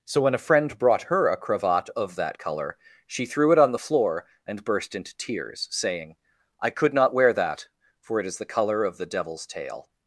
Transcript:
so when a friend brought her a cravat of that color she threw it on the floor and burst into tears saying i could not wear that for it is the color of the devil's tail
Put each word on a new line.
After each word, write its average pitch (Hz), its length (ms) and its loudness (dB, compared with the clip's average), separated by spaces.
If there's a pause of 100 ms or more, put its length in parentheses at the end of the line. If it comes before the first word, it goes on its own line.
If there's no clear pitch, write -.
so - 160 0
when 135 120 2
a 123 60 -2
friend 151 380 2
brought 117 260 4
her 175 240 2
a 92 100 0
cravat 92 580 0
of 95 200 -6
that 87 240 -6
color 76 400 -6 (280)
she - 200 -6
threw 151 260 2
it 165 60 8
on 135 140 6
the 117 80 -6
floor 101 480 0 (200)
and 104 180 -10
burst 101 300 -4
into 95 220 -12
tears 80 540 -10
saying 82 460 -6 (440)
i 117 100 -2
could 147 220 0
not 131 220 2
wear 127 180 6
that 87 360 -4 (320)
for 110 200 -4
it 95 60 -6
is 92 100 -8
the - 100 -10
color 107 380 0
of 90 140 -4
the 90 80 -6
devil's 82 400 -6
tail - 440 -12 (160)